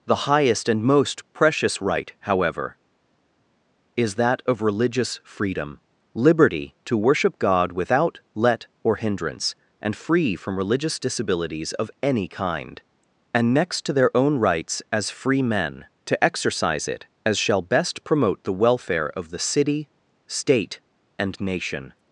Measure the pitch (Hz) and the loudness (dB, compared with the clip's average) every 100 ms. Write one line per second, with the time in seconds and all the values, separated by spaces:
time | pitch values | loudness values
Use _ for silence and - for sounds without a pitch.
0 | - 110 - 147 135 107 - 110 117 143 | 0 0 2 4 4 2 0 0 4 2
1 | 127 - - - 156 156 117 - 95 78 | 2 -6 -16 2 2 2 -2 -2 -2 -2
2 | 71 _ - 95 85 76 65 - _ _ | -4 _ -2 2 2 -2 -8 -10 _ _
3 | _ _ _ _ _ _ _ _ _ - | _ _ _ _ _ _ _ _ _ -2
4 | 117 101 120 127 - 110 110 101 123 120 | -2 0 0 0 -2 0 0 2 0 0
5 | 113 - - - 101 82 73 69 _ _ | -4 -6 -16 -4 -4 -2 -8 -12 _ _
6 | _ 110 139 160 139 82 71 _ - 113 | _ 4 4 6 4 4 -8 _ -2 2
7 | 110 151 196 - 107 92 87 87 - 131 | 2 2 0 0 2 2 0 -2 0 2
8 | 170 - _ - 120 113 - _ 113 101 | 0 -4 _ 0 2 2 -6 _ -2 0
9 | 113 98 80 64 - - _ _ 107 104 | -2 -4 -6 -6 -8 -8 _ _ -6 -6
10 | - 170 143 85 - 95 95 127 156 - | 0 0 2 -4 -6 -4 -2 -2 -2 -4
11 | 127 - 101 87 82 78 78 - 110 _ | -6 -4 -2 -2 -2 -6 -8 -6 -8 _
12 | 139 123 90 - 92 80 64 - _ _ | -2 -2 -4 -4 -4 -4 -8 -16 _ _
13 | _ _ _ 120 117 135 175 - - 135 | _ _ _ 0 2 2 0 -4 -2 2
14 | 127 123 139 143 104 85 80 - - 110 | 4 4 2 2 2 0 -4 -10 -2 -2
15 | 98 - 131 135 127 104 78 67 71 _ | -2 -6 0 0 2 0 -2 -6 -20 _
16 | - - 165 - 120 - 90 76 69 62 | -4 0 0 0 -4 0 -2 -2 -4 -8
17 | - _ 107 101 - 101 90 127 175 - | -12 _ -2 0 0 0 2 -2 -2 -10
18 | - 151 113 - - 92 117 123 - 85 | -2 2 2 0 -6 2 2 2 -2 -4
19 | 76 - 82 87 - 147 143 147 151 _ | -2 -8 -10 -8 -2 0 0 -2 -8 _
20 | _ _ _ - - 127 82 - _ _ | _ _ _ -6 2 2 2 -10 _ _
21 | _ - 98 - 95 92 - 76 67 _ | _ -6 -6 -4 -4 -4 -6 -8 -10 _
22 | _ | _